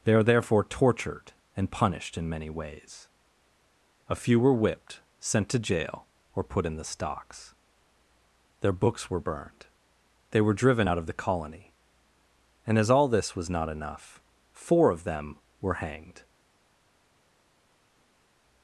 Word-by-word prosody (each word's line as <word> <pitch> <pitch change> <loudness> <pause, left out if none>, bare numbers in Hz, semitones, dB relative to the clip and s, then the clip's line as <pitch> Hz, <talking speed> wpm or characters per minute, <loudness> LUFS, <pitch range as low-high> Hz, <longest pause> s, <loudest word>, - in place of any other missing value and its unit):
They 110 - +4
are 110 0 +7
therefore 115 -2 +5
tortured - - 0 0.2
and - - -3
punished - - -1
in 85 -2 -5
many 80 -1 -7
ways. 80 -1 -12 1.0
A - - -2
few 120 -1 +3
were 135 +3 +6
whipped, 110 -4 -1 0.2
sent 100 -3 0
to 130 - +1
jail, 110 - -3 0.3
or - - -3
put - - -3
in 80 -2 -4
the 80 - -10
stocks. - - -9 1.1
Their 100 - +3
books 90 - -1
were - - -2
burned; - - -9 0.6
they 110 - +4
were 105 0 +4
driven 115 -2 +4
out 90 -1 +1
of 80 - -6
the - - -6
colony; 80 -5 -5 0.9
and 110 0 +2
as 110 +2 +4
all 140 +2 +7
this 115 - 0
was 90 -3 -6
not 80 -3 -2
enough, 75 -2 -11 0.3
four 170 -1 +5
of 85 -1 -6
them 75 -3 -7 0.2
were - - -1
hanged. 80 +4 -10
90 Hz, 140 wpm, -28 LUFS, 80-110 Hz, 1.1 s, are